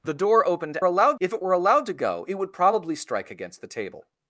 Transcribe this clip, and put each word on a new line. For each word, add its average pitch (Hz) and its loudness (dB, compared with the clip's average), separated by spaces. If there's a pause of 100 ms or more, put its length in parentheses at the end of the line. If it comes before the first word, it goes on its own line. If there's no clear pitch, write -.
The 156 -4
door 208 4
opened 160 -2
allowed. 202 4
If 185 0
it 226 -6
were 185 0
allowed 202 2
to 196 -6
go 98 -2
it 185 -6
would 190 -6
probably 175 2
strike 104 -6
against 90 -14
the 107 -16
table. 92 -10 (240)